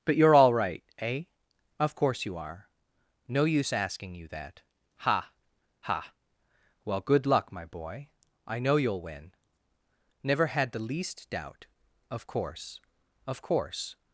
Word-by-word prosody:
But 155 - +3
you're 155 0 +9
all 130 -3 +11
right, 95 -8 -1 0.2
eh? 125 +7 -3 0.6
Of 150 0 +1
course 135 -4 0
you 95 -5 -7
are. 85 +4 -11 0.6
No 140 +4 +2
use 150 -4 +2
asking 95 -1 -3
you 85 -2 -14
that. - - -12 0.4
Ha! - - +1 0.5
ha! - - -4 0.7
Well, 95 -2 -2
good 140 +5 +3
luck, 135 -6 +3
my 85 -3 -11
boy! 85 - -11 0.4
I 115 +2 -4
know 140 +4 +4
you'll 115 - 0
win. 80 +1 -13 0.9
Never 140 +4 +3
had 135 -6 0
the 115 - -6
least 150 +11 -6
doubt, - - -9 0.4
of - - -8
course, - - -7 0.5
of - - -6
course." - - -3
120 Hz, 145 wpm, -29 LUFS, 95-145 Hz, 0.9 s, all